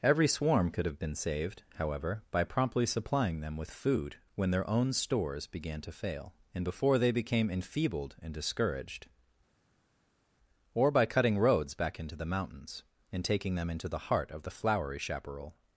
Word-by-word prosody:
Every 150 +1 +7
swarm 145 - +4
could 90 - -1
have 75 -4 -5
been 75 -1 -4
saved, 80 +4 -3
however, 80 +7 -3
by 85 -1 +3
promptly 125 +4 +1
supplying 110 - +1
them 75 0 -6
with 80 0 -7
food 70 -1 -1 0.2
when 95 -2 0
their 90 +1 +1
own 120 +5 +2
stores 75 - 0
began 75 -2 -7
to - - -10
fail, - - -7 0.2
and 90 - -2
before 135 +10 +3
they 125 0 +5
became 115 -2 +1
enfeebled 90 - -2
and 80 -1 -9
discouraged; 75 -3 -2 1.6
or 130 +5 +6
by 135 -6 +6
cutting 120 -5 +4
roads 75 - +4
back - - -3
into 80 -2 -8
the 85 - -6
mountains, 95 +1 -5 0.3
and 90 -1 -4
taking 100 -2 +1
them 85 -1 -2
into 80 -1 -5
the - - -6
heart - - +1
of - - -10
the - - -8
flowery 70 0 0
chaparral. 70 +1 -7
90 Hz, 170 wpm, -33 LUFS, 75-115 Hz, 1.6 s, Every